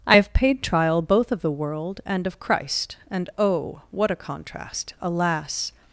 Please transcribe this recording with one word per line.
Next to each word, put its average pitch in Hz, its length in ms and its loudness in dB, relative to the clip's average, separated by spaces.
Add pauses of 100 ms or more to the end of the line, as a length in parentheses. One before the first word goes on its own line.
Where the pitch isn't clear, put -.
I 208 100 8
have 202 180 6
paid 262 300 4
trial 165 380 2
both 196 300 2
of 190 100 -4
the 160 100 0
world 151 540 -6
and 185 200 -2
of 185 140 -6
Christ, - 580 -4 (140)
and 185 260 -4
oh, 190 440 0 (100)
what 202 200 0
a 175 40 -2
contrast! - 880 -12
Alas! 170 720 -2 (200)